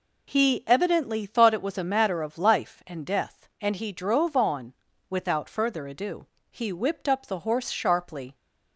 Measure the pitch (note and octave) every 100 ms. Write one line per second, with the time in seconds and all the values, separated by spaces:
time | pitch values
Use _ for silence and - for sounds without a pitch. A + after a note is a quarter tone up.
0 | _ _ - C#4 C#4 B3+ - B3+ E4+ E4+
1 | C4 A3 G3+ - A3+ G#3+ G3 F#3+ F3 G#3
2 | G#3+ E3+ D3+ E3 G3 F#3+ - - - E3+
3 | D3 F#3+ C#3 _ _ _ G#3 F#3+ A3 F#3
4 | F#3 B3 E4 C#4 G3+ C#3+ A#2+ _ _ _
5 | _ F#3 F3+ D#3 - - A3+ E3+ C#3 C#3+
6 | G3+ D3+ - _ _ - A3+ F3 B3 E4
7 | - C4 - F3+ G#3 A#3+ - - G3+ F3
8 | F3 D3+ B2+ _ _ _ _